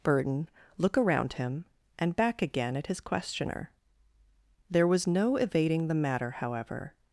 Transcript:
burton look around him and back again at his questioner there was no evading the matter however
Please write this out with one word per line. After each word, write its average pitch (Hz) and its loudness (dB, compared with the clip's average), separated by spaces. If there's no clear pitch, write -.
burton 139 2
look 185 2
around 151 2
him 131 -4
and 170 0
back 226 0
again 131 -2
at 147 -6
his 185 -4
questioner - -6
there 170 4
was 180 4
no 202 2
evading 160 0
the 160 -2
matter 131 0
however 120 -8